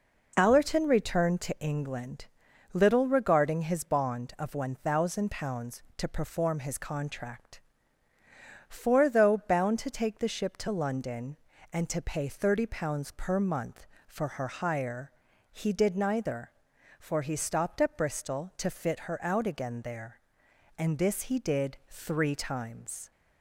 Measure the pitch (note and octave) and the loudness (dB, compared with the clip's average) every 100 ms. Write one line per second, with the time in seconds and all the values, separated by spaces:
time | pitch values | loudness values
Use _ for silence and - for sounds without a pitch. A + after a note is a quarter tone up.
0 | _ _ _ - F#3+ C4+ C#4+ D#4+ D#4 A#3+ | _ _ _ 4 6 6 6 0 4 2
1 | - F3+ E3+ F3 - - D3+ D3 C#3 B2+ | 4 2 2 2 -2 -4 -2 -4 -4 -6
2 | B2 C#3+ - _ _ _ _ F3+ G3+ A#3+ | -8 -12 -16 _ _ _ _ 6 6 6
3 | C4 C4+ A3 D#3+ D3 D#3+ D#3+ F3 - C#3+ | 4 2 6 4 4 0 0 -4 0 0
4 | C3+ A#2+ B2 - D3 C#3+ C3 B2+ D#3 D3+ | 0 -4 -8 -8 -6 -4 -6 -4 0 2
5 | E3+ G#3 G3+ - C#3+ B2 A#2+ - - - | 0 -2 -4 -4 -4 -4 -8 -12 -18 -6
6 | F3 - D3+ - E3 D#3+ C#3 B2+ - D3 | -4 -2 -4 0 0 0 -6 -8 -6 -6
7 | D3 - B2 C#3 _ - _ _ _ _ | -6 -8 -10 -12 _ -20 _ _ _ _
8 | _ _ _ - - - - - A#3+ B3+ | _ _ _ -20 -20 -20 -20 -4 4 6
9 | D4 A3+ G#3 G#3+ - F3 G3 A3 C4+ - | 6 8 6 6 2 4 4 0 -2 -2
10 | A3+ - A3 - F#3+ - A3 G3 C#3 C3 | -4 -2 -4 -2 -4 -4 -4 -2 0 -2
11 | B2+ A#2+ B2 D3 _ _ - E3+ E3+ E3+ | -4 -6 -8 -12 _ _ -8 -4 -2 -4
12 | - D#3+ C#3 - G3+ G3+ A3+ - D#3+ D3 | -4 -4 -4 0 2 2 0 -4 -4 -4
13 | C#3 - - F#3+ F#3+ D3 A#2 - - - | -6 -8 -2 0 0 -2 -4 -12 -20 -20
14 | _ - D3 - B2+ - F3 D3+ B2+ A#2+ | _ -6 -6 -4 -6 -2 -2 0 -2 -6
15 | C#3 _ _ _ _ - G#3 F#3+ G#3+ F#3 | -12 _ _ _ _ -4 -4 2 2 2
16 | G3+ A3 G#3 A#2 B2 _ _ _ _ - | 0 0 -2 -6 -10 _ _ _ _ -20
17 | - D#3 C#3 D3+ - D#3 E3+ - D4 - | -4 -2 -2 -4 -2 0 -2 0 -2 2
18 | D3+ - - C3+ F3+ - F#3 - E3+ D#3 | -2 -2 -6 -6 -8 -6 -6 -2 -2 -2
19 | - E3 F3 G3+ A3+ D3 B2 A#2+ A#2+ A#2 | -6 -6 -2 -2 -2 -4 -6 -6 -8 -10
20 | A2+ - _ _ _ _ _ - D#3+ D3+ | -12 -16 _ _ _ _ _ -4 -2 2
21 | F#3 - - B3+ - C#3 C#3 - _ - | 0 0 -4 -2 0 0 0 -6 _ -14
22 | - D#3 D3+ C#3+ - C3 A2+ A#2 A#2 - | -4 0 0 0 -4 -6 -6 -12 -14 -14
23 | - _ _ _ | -14 _ _ _